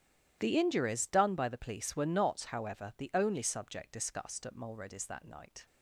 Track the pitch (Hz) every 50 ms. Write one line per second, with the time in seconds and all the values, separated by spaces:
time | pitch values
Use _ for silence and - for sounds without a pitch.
0 | _ _ _ _ _ _ _ _ 214 226 - 311 349 359 294 185 131 110 110 120
1 | - - - 190 202 208 190 160 131 120 117 - - - 107 98 - - - 147
2 | 147 156 170 196 202 151 - - - - - 117 110 104 98 - 101 101 - -
3 | 139 135 - 185 202 214 202 143 113 - - 113 101 - - 95 - _ - 113
4 | - - _ 101 - - - - - - - 120 120 113 113 110 98 98 101 98
5 | - - 92 - - 113 - 73 - - _ - - _ _ _